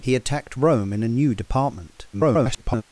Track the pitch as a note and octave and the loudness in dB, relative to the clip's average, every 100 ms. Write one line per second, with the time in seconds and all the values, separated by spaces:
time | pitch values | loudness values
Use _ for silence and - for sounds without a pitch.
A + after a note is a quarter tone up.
0 | B2+ B2+ - C#3+ - C3 D#3 C3 G2 G#2 | 0 -2 0 -6 -6 0 2 2 0 -2
1 | A2+ A#2+ D3 G#2 - C3+ C#3 F#2+ E2 - | 0 0 0 -2 -2 -2 -2 -4 -18 -18
2 | - G2+ D#3 A2+ A#2+ - - A2+ - | -12 0 2 4 2 0 -4 -4 -4